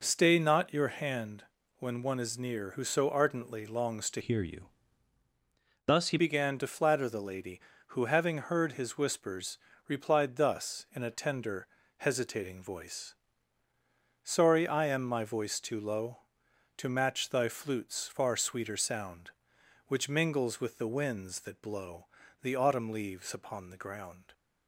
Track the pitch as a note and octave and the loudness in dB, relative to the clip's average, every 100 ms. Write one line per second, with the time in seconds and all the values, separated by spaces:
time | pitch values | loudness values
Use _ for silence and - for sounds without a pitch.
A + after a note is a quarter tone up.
0 | - - E3+ E3+ D#3 D#3 - D3 C#3 - | 0 6 6 8 6 4 4 0 0 0
1 | D3 B2+ G#2+ G#2 - _ _ _ B2+ A#2+ | -4 -4 -6 -10 -16 _ _ _ -6 -2
2 | B2+ C3 A#2 A#2+ B2+ A2+ G2 C#3 B2 - | -2 -2 -2 -4 -4 -4 -4 -6 0 2
3 | C#3 C#3 D3 B2+ - A2 G#2+ A2+ A#2+ A2 | 4 4 4 2 -6 -8 -4 -2 -2 -2
4 | - - - A2+ F2 - F#2+ _ _ _ | -4 -4 0 0 0 -6 -16 _ _ _
5 | _ _ _ _ _ _ _ _ - D#3+ | _ _ _ _ _ _ _ _ 2 4
6 | E3+ D#3+ E3 D3 C#3+ C3+ C3 - D#3 D3+ | 4 2 2 2 0 -2 -6 2 4 4
7 | B2+ A2 G2+ F#2+ F#2 F2+ - - _ B2+ | 2 -2 -4 -6 -8 -14 -18 -20 _ -2
8 | A#2+ D#3 E3+ D#3 - E3+ D#3+ B2+ A#2+ - | 4 4 2 -4 -2 0 0 -2 -6 -2
9 | C#3+ - G#2 F#2 - - _ - - C#3 | -2 -2 -6 -8 -8 -12 _ -20 -6 -6
10 | - D3+ C#3+ B2 C#3+ E2 - - - - | 4 4 4 4 2 2 -6 -10 -10 -6
11 | A#2+ - D3+ C3 A2+ F#2+ - _ _ _ | -6 -4 -4 -2 -4 -6 -10 _ _ _
12 | D3 B2+ A#2+ A2+ F#2 F#2 F#2 F2+ - - | 0 0 -2 -4 -6 -10 -10 -10 -10 -12
13 | - _ _ _ _ _ _ _ _ _ | -14 _ _ _ _ _ _ _ _ _
14 | _ _ - - E3 D#3+ E3+ D3 D#3 C3+ | _ _ -2 6 8 8 4 2 2 0
15 | B2+ A#2+ A2 A#2 G#2 - - A2+ G#2 G#2+ | 0 -2 -2 -2 -2 -4 -4 -4 -2 -2
16 | A#2 B2 _ _ _ _ _ - C3+ B2+ | -4 -10 _ _ _ _ _ -8 -2 2
17 | C3 - - C3 A#2 - D3 B2+ - - | 2 0 -2 0 0 -2 -4 -4 -4 -8
18 | - - C3 A2 - B2 A2 G#2 - A#2 | -8 -2 0 0 -2 -2 -4 -2 -2 -2
19 | G2 F2 F2 _ _ _ _ _ _ C3+ | -6 -12 -20 _ _ _ _ _ _ -2
20 | - D3 E3 C#3+ B2 - A#2+ - A2+ B2+ | 0 2 2 2 -2 -2 -6 -4 -4 -2
21 | C#3+ G#2+ F#2 - - F#2 G#2+ G#2 F#2 F2 | -2 -4 -8 -10 -12 -12 -8 -8 -8 -14
22 | - - - _ B2+ C3 C#3 C3 A2+ A2 | -18 -20 -20 _ -2 4 4 4 -2 -4
23 | G2+ F#2 - - - G#2 F#2 F#2+ G2 G2+ | -6 -8 -10 -12 -10 -12 -12 -12 -10 -10
24 | F#2 F2+ F#2 _ _ _ | -12 -14 -20 _ _ _